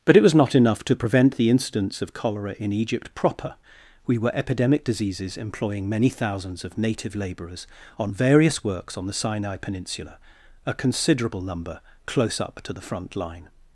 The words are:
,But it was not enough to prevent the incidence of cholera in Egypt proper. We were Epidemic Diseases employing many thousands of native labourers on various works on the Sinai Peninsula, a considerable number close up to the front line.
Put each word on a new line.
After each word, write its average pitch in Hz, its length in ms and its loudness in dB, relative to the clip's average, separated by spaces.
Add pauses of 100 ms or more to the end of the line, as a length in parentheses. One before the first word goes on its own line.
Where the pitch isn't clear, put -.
,But 160 140 8
it 214 60 10
was 185 100 6
not 147 220 6
enough 117 300 6
to 127 100 2
prevent 131 420 4
the 113 140 4
incidence 113 500 0
of - 120 -6
cholera 104 440 -6
in 104 160 -4
Egypt 110 400 -4
proper. - 420 -2 (520)
We 120 100 2
were 113 160 0
Epidemic 135 500 0
Diseases 98 540 -4
employing 101 500 -4
many 110 220 2
thousands 98 560 -6
of 92 120 -10
native 110 380 -4
labourers 90 520 -8 (320)
on 101 120 -2
various 139 520 4
works 95 340 -6
on 92 80 -6
the 101 80 -6
Sinai 104 440 -4
Peninsula, 90 600 -10 (480)
a 123 80 -4
considerable 120 680 0
number 85 400 -8 (260)
close - 340 0
up - 220 -8
to - 100 -10
the 92 80 -12
front 92 340 -10
line. 85 340 -8 (260)